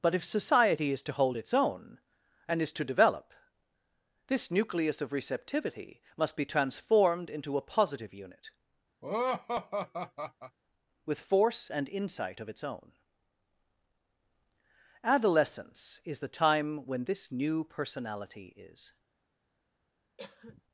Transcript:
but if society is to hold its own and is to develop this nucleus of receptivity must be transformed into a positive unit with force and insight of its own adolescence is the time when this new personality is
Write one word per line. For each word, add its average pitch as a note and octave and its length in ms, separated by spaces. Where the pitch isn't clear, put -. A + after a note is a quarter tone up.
but E3+ 140
if - 100
society G3+ 640
is C3+ 120
to - 80
hold C3 260
its A2+ 180
own D3+ 460
and E3 140
is D#3 120
to - 120
develop C3 480
this - 240
nucleus E3+ 500
of B2+ 100
receptivity C#3 920
must D#3 200
be D3 80
transformed E3+ 840
into C#3 280
a C3 40
positive C#3 520
unit F#2+ 380
with D3+ 140
force G#3 520
and C#3+ 180
insight D3 520
of G#2+ 80
its A2 160
own - 280
adolescence G3+ 1000
is D3+ 160
the C3+ 80
time D3+ 580
when B2+ 180
this - 260
new D3+ 320
personality G#2+ 960
is - 380